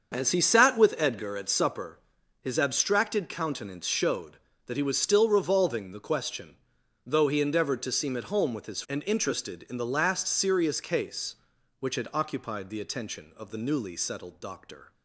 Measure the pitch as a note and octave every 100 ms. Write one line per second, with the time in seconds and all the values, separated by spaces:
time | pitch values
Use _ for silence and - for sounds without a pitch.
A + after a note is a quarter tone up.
0 | _ B2 C3+ F3+ - A3+ C4 A#3 G#3+ F#3
1 | D3+ G#2+ G#2 G2+ G2 - D#3 - F2 -
2 | _ _ _ _ C3+ B2+ C#3+ - - G3+
3 | A3 G#3+ F3 - D#3+ C#3 G#2 F2+ - -
4 | E3+ G#2+ D#2 - _ _ - B2 C#3+ C3+
5 | - G3+ A3 G#3 D#3 F#3+ F3+ A#2 F#2+ G2+
6 | - D3+ - - E2 - _ _ _ _
7 | - D3+ D3 D3 D3 D#3+ D3 B2+ C3 -
8 | C#3+ B2 A2 G#3 D#3 A2 - G2 - C#3+
9 | E3 A3 - - - F2 - A#2+ A#2+ C#3+
10 | F3 F#3 - - F#3+ F#3 D#3+ C3+ - E3
11 | G2+ - - - _ _ _ _ C3 -
12 | A2+ D#3 D3+ C3+ - G#2 F#2+ G#2+ G2+ C3
13 | A2 - D#2 D#2+ G#2+ A2 B2 D3 G2+ E2
14 | - G#2 F2+ - G2+ F2+ - C#2+ C#2+ _